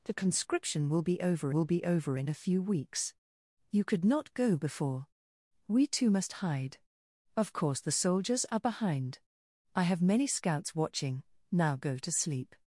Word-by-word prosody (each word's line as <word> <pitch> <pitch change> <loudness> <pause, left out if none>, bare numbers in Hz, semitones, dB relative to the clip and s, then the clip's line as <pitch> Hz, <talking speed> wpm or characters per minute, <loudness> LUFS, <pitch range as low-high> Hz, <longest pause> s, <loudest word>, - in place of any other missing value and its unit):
"The 225 - -4
conscription 185 - 0
will 165 +2 +2
be 180 +2 0
over 165 -6 0
will 160 +2 +2
be 175 +2 0
over 155 -6 +1
in 135 +3 -3
a - - 0
few 185 +5 0
weeks" 185 - -2 0.6
"You 205 0 +3
could 200 -2 0
not 280 +6 +3
go 245 -8 +3
before. 140 -2 -4 0.6
We 250 +7 +5
too 255 -4 +2
must 195 -2 +1
hide. 140 -7 -4 0.6
Of 220 -2 0
course 145 -5 -1
the 155 - -3
soldiers 190 - +3
are 225 - +1
behind. 175 - -2 0.6
I 185 - +3
have 180 0 +1
many 215 +10 +4
scouts 165 - -1
watching. 140 -4 -2 0.3
Now 165 -6 +3
go 135 -1 -4
to 135 +7 -6
sleep." 150 -6 0
175 Hz, 170 wpm, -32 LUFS, 145-200 Hz, 0.6 s, We